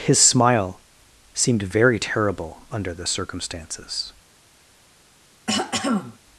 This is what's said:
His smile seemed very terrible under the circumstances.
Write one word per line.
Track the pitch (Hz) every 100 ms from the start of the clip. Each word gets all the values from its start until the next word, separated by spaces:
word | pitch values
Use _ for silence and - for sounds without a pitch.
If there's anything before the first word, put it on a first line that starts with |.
His | - 135
smile | - 127 120 120 92 92 _ _ _ _ _
seemed | - - 113
very | 98 107 123 107
terrible | - 117 104 87 80 - -
under | 113 95
the | 85
circumstances. | 85 - 92 90 - 85 80 - - - - - _ _ _ _ _ _ _ _ _ _ _ _ - - - - 277 208 123 - _